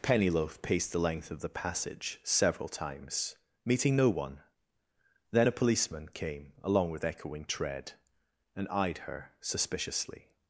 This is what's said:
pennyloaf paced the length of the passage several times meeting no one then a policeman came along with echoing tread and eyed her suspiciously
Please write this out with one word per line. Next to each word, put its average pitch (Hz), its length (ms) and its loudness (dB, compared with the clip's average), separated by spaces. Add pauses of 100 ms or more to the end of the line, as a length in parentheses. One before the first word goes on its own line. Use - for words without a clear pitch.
pennyloaf 90 600 4
paced - 300 0
the 87 60 2
length 82 320 0
of 78 100 -8
the 82 100 -6
passage - 720 -6
several - 460 2
times 69 680 -6 (300)
meeting 131 320 4
no 131 140 6
one 71 320 -4 (880)
then 117 160 6
a 123 120 2
policeman 95 520 0
came 71 420 -8 (100)
along 95 280 4
with 80 140 -4
echoing 76 420 -6
tread 69 460 -4 (640)
and 95 140 -4
eyed 92 400 0
her 69 320 -10
suspiciously - 960 -6 (140)